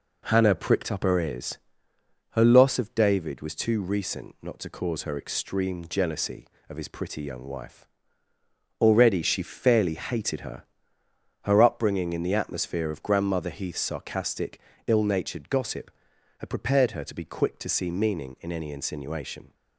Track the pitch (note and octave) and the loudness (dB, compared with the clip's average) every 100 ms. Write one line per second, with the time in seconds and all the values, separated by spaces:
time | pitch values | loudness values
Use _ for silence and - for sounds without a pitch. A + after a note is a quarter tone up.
0 | _ _ - A2+ A2 F#2 - A#2 - G2+ | _ _ 2 4 6 4 2 0 0 -2
1 | F#2+ F#2 D#2+ B1 - - _ _ _ _ | 2 2 0 -6 -10 -12 _ _ _ _
2 | _ _ _ A2 A#2 B2 C3+ - A2 - | _ _ _ 4 8 8 8 2 -4 2
3 | G#2 G2 D#2+ C#2 D2+ - - A2+ F#2 G2+ | 4 4 0 -6 -8 -6 -2 -2 0 -2
4 | F#2+ - G#1+ - E2+ - F2+ - F2+ D#2+ | -4 -8 -12 -12 -12 -10 -14 -6 -4 -4
5 | D#2+ D2 - - - G2 F#2+ F2+ E2 G2 | -6 -8 -6 -8 -4 -2 -2 -4 -4 -2
6 | F2 D#2 - A1 A#1+ _ _ D2+ D2 - | 0 -2 -6 -8 -16 _ _ -10 -10 -8
7 | F2+ - C#2+ B1+ C2 C2+ A1+ _ _ _ | -8 -6 -8 -8 -8 -10 -10 _ _ _
8 | _ _ _ _ _ _ _ _ A2 A2 | _ _ _ _ _ _ _ _ 6 8
9 | A#2+ F#2+ D#2+ - F2 - B2+ A#2 F2+ D#2+ | 6 4 -2 -4 -6 0 4 4 2 -2
10 | - A#2+ - D2+ C2+ A#1 _ _ _ _ | -6 -4 -4 -6 -8 -12 _ _ _ _
11 | _ _ _ _ - G#2 A#2 - G#2+ G2 | _ _ _ _ 2 6 6 4 -2 0
12 | F2 E2+ F2 G#2 - E2+ - E2+ D#2+ D2+ | -2 -2 -2 -2 -2 -8 -6 -4 -4 -6
13 | - G2+ G2 F#2 E2+ D#2+ F#2 - - D2+ | 0 0 2 -2 -4 -6 -8 -6 -6 -6
14 | - F#2+ F2+ - F2 - _ _ - A2 | -6 -6 -6 -6 -8 -8 _ _ 0 2
15 | G#2 G2 - D#2+ C#2+ C3+ B2 - - _ | 2 0 -2 -10 -4 -4 -2 -8 -10 _
16 | _ _ _ _ - A#2 - C#3 B2+ D#2+ | _ _ _ _ -8 -6 2 2 2 0
17 | C#2 - D#2+ - C#3+ _ F#2 - F2+ F2 | -8 -8 -10 -2 -2 _ -6 -4 -2 0
18 | A2 F2+ C2+ C2 E2+ E2+ D2+ C#2+ - D2+ | 0 -2 -6 -10 -6 -6 -6 -8 -8 -8
19 | C#2 D#2+ C#2 - G#1 _ _ | -6 -6 -8 -12 -16 _ _